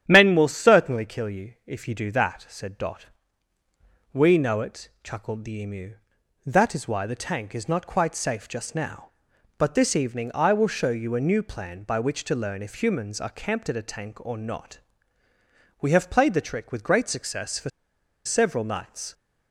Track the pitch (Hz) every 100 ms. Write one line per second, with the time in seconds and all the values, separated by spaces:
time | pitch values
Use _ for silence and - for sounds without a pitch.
0 | - 190 196 170 151 - - 202 160 120
1 | 110 - 107 98 101 _ - 131 - 107
2 | 104 117 98 - - - 98 98 85 -
3 | - _ _ _ _ _ _ _ _ _
4 | _ 135 160 175 127 107 120 - - _
5 | - 110 - 110 110 107 104 101 92 107
6 | _ _ _ _ 139 180 233 151 - 101
7 | 104 123 - 160 101 120 110 170 - -
8 | 165 - - 113 - - - 160 120 101
9 | - _ _ _ _ _ 147 - 254 165
10 | 127 120 117 135 170 208 214 - 135 117
11 | 113 120 147 214 214 - 90 90 104 113
12 | 123 147 - 135 104 98 101 - 226 165
13 | 104 104 135 - - 226 - 117 110 -
14 | 104 107 - 117 110 107 - - _ _
15 | _ _ _ _ _ _ _ _ 143 175
16 | - - 277 170 - 120 - 117 - 202
17 | 240 135 - 98 - - 135 _ _ _
18 | _ _ - - 226 127 110 101 - -
19 | - - _ _ _